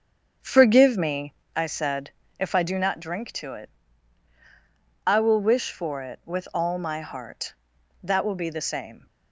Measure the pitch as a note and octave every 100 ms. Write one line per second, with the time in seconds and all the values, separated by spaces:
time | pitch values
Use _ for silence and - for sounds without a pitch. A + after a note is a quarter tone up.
0 | _ _ _ _ - C4 B3 A#3+ C4+ A3
1 | D#3 C#3+ C#3+ _ _ - E3 - D3 C#3
2 | C#3 _ _ - - F#3+ E3+ F#3+ F#3+ D#3
3 | D#3+ F3+ A#3 - C#3 A#2 G#2+ _ _ _
4 | _ _ _ _ - - _ _ _ _
5 | - G#3+ A3 A3 G3+ B3 - - E3 C#3
6 | C3 - - F3+ - F3+ E3+ F3+ E3+ D#3
7 | D#3 C3 A#2 - - _ _ _ _ _
8 | F3 F#3+ G#3 F#3 E3+ D#3 - C#3+ G#2+ A#2
9 | - _ _